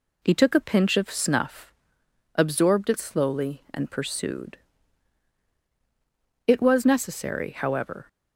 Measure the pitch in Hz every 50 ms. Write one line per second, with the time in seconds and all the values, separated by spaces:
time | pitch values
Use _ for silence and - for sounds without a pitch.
0 | _ _ _ _ _ - 175 - 269 254 - 302 - - - 196 190 196 - 202
1 | 196 - - - - - 147 123 - - - - - _ _ _ _ _ _ _
2 | _ _ _ _ _ _ _ - 160 156 147 - 170 180 196 202 196 - 226 -
3 | - - - 160 139 135 135 139 139 139 143 - _ _ - - 139 - - -
4 | 135 - - - - 71 65 64 64 - - _ _ _ _ _ _ _ _ _
5 | _ _ _ _ _ _ _ _ _ _ _ _ _ _ _ _ _ _ _ _
6 | _ _ _ _ _ _ _ _ _ - 254 247 247 254 262 254 240 262 269 254
7 | - - - - - - - - - - - - - 135 135 131 117 - - -
8 | - _ _ _ _ _ _